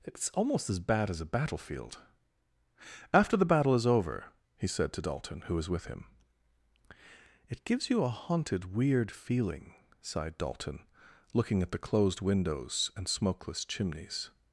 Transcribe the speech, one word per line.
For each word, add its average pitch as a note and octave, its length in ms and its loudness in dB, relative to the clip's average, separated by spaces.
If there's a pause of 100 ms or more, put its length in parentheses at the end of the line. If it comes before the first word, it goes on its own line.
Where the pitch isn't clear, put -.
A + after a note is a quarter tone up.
"It's - 260 -6
almost B3 400 0
as F#2+ 100 0
bad G#2+ 300 0
as E2 120 -4
a E2 40 -4
battlefield D#2 720 -6 (1120)
after G#3 240 6
the F#3+ 80 6
battle D3 300 6
is A#2 100 2
over," F#2+ 400 2 (320)
he G2+ 100 -2
said - 260 0
to - 80 -6
Dalton, D2 440 -6
who F2 120 -4
was E2 140 -2
with E2+ 180 -4
him. - 200 -12 (1400)
"It - 160 -8
gives B3 260 -2
you A3+ 120 4
a B2+ 60 2
haunted, G#2+ 680 -2
weird B2 360 4
feeling," G#2 640 -2 (260)
sighed D#2 380 -6
Dalton, - 480 -6 (480)
looking A2 280 2
at - 80 -4
the - 80 -6
closed G2+ 420 2
windows E2+ 760 0
and F#2 120 -6
smokeless - 560 -2
chimneys. - 680 -6 (220)